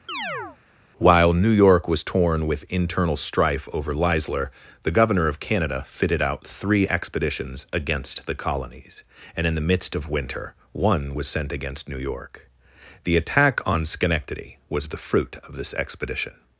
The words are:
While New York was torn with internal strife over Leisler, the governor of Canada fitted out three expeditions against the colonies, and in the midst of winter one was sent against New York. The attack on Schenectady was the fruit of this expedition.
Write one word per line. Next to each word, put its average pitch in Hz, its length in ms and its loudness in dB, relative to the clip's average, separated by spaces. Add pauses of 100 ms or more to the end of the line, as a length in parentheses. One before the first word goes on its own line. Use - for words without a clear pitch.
(960)
While 87 360 8
New 95 180 4
York 98 380 6
was 82 160 0
torn 82 420 2
with 76 220 -4
internal 87 480 0
strife 73 560 0
over 73 200 -4
Leisler, 76 560 0 (340)
the 85 120 -2
governor 107 320 4
of 76 140 -4
Canada 71 440 -2
fitted 82 360 -2
out 71 260 -4
three 98 400 0
expeditions 71 840 -4
against 73 560 -6
the 71 80 -6
colonies, 69 680 -8 (340)
and 85 120 -2
in 80 80 0
the 80 120 0
midst 92 280 0
of 73 120 -4
winter 67 460 -6 (180)
one 73 440 0
was 69 160 -4
sent 73 240 -4
against 69 340 -8
New 67 120 -8
York. - 500 -10 (560)
The 85 100 2
attack 135 500 2
on 80 200 0
Schenectady - 720 -4 (120)
was 73 200 -4
the - 80 -8
fruit - 400 -2 (100)
of 73 80 -16
this 67 200 -4
expedition. - 580 -6 (260)